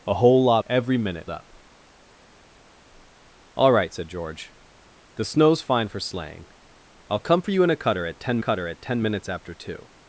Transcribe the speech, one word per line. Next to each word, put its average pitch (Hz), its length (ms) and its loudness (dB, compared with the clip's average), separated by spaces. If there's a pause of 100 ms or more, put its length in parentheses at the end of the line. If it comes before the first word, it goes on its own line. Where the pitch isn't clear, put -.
"A 101 80 0
whole 123 280 6
lot. 113 240 4
Every 123 300 0
minute 92 340 -4
up." 78 240 -12 (2000)
"All 127 180 6
right," 95 200 2
said 85 140 -8
George. 82 460 -10 (640)
"The 110 100 -2
snow's 156 360 4
fine 117 280 -2
for 98 100 -10
sleighing: 85 480 -10 (640)
I'll 104 100 -2
come 175 220 2
for 202 100 -6
you 190 120 2
in 175 80 4
a 151 60 0
cutter 92 280 -2
at 82 140 -8
ten 120 220 -2
cutter 98 280 -2
at 85 140 -10
ten 120 220 -4
minutes 107 260 -2
after 87 260 -10
two." - 360 -14 (180)